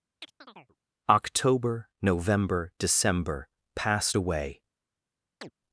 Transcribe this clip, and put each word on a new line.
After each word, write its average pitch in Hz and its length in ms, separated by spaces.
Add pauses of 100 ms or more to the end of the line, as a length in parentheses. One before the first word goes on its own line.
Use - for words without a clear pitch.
(1080)
October, 117 800 (120)
November, 92 800
December 90 720 (260)
passed 104 420
away. 80 460 (1120)